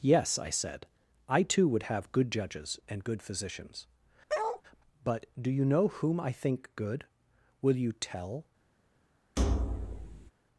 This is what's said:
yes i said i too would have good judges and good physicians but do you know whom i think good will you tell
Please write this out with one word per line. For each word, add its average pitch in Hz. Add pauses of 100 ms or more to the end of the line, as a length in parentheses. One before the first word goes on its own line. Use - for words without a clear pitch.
yes 135
i 78
said 76 (420)
i 147
too 190
would 113
have 104
good 127
judges 90 (100)
and 104
good 110
physicians - (1160)
but 117 (120)
do 127
you 135
know 151
whom 165
i 185
think 127
good 107 (560)
will 135
you 123
tell 101 (2000)